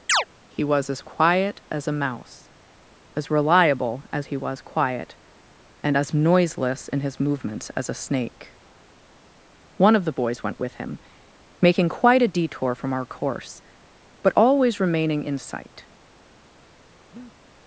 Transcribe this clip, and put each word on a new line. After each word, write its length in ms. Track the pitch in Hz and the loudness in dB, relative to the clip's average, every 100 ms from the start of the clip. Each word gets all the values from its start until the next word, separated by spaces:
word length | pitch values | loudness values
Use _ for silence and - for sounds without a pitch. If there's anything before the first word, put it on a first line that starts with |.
| - - - - - | -2 -4 -4 -12 -14
He 120 | - 147 | -4 0
was 240 | 143 135 | 0 0
as 100 | 135 | -8
quiet 600 | - - 160 185 196 - - | -10 2 2 4 0 -6 -8
as 160 | 151 151 | -6 -4
a 60 | |
mouse, 560 | 147 139 123 - - - - - - - - - - | -2 -4 -6 -14 -20 -20 -20 -20 -20 -20 -20 -10 -8
as 140 | 143 | 0
reliable 760 | 151 147 180 170 131 123 127 - | 0 4 4 4 2 -2 -4 -6
as 140 | 147 143 | -8 -6
he 100 | 139 | -6
was 240 | 131 135 | -6 -10
quiet, 560 | - 160 135 127 - - - - - - - - | -6 -2 -2 -4 -10 -18 -20 -20 -20 -20 -20 -6
and 140 | 147 143 | -2 0
as 160 | 143 | 0
noiseless 760 | 151 156 180 170 - 127 131 - | 0 4 4 2 -2 -4 -4 -6
in 100 | 143 | -4
his 180 | 139 - | -4 -4
movements 540 | 143 143 - 107 - | -4 -2 -4 -8 -6
as 140 | - 127 | -6 -6
a 60 | |
snake. 580 | 117 - 135 117 - - - - - - - - - - _ _ - - - | -8 -4 -4 -4 -10 -20 -20 -20 -20 -20 -20 -20 -20 -20 _ _ -20 -20 4
One 180 | 196 220 | 4 4
of 80 | |
the 80 | 165 | 0
boys 320 | 135 120 120 | -2 -4 -2
went 160 | 104 - | -6 -6
with 140 | 123 | -8
him, 260 | - - - - - - - - - | -6 -10 -10 -14 -20 -20 -20 -20 2
making 260 | 175 175 170 | 4 4 0
quite 340 | - 240 254 | 4 4 6
a 60 | 233 | 2
detour 480 | 175 165 - 131 120 | 0 -4 -2 -4 -2
from 160 | 135 | -4
our 140 | 131 123 | -4 -6
course, 560 | - 139 120 - - - - - - - - | -6 -4 -6 -12 -20 -20 -20 -20 -20 -20 -2
but 80 | 190 - | 0 4
always 440 | 233 277 254 214 | 4 6 2 2
remaining 420 | 185 165 160 151 | 0 2 0 0
in 160 | 147 139 | -2 -6
sight. 480 | - - - - - - - - - - _ - _ _ - _ - 220 247 - - - | -6 -14 -14 -20 -20 -20 -20 -20 -20 -20 _ -20 _ _ -20 _ -20 -20 -20 -20 -20 -20